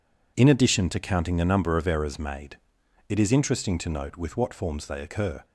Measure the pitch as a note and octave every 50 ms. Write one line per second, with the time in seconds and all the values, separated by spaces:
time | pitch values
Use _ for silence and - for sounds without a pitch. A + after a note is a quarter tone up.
0 | _ _ _ _ _ _ _ - A#2+ D3 C#3 A#2+ C3 A#2 - - F#2 F2 - -
1 | - - G2+ F2 E2 F#2 F2 E2+ E2+ F2+ G2 G2 E2 E2+ D#2+ E2 D#2+ F2+ E2 D#2
2 | D2+ D2 C#2 D#2+ D#2 D2 C#2 C#2+ D2 C#2 - _ _ _ _ _ _ _ _ _
3 | _ _ G#2+ G#2+ G#2+ F#2+ B2 C#3+ C#3 - B2+ - - G#2+ F2+ E2 - F2 D#2 C#2+
4 | C#2 C#2+ - F2 E2+ D#2 - A2+ B2 - - - G2 E2+ D2 D2+ - - D2+ C#2+
5 | D2 - - G#2+ G#2 F#2 D2 C2 - _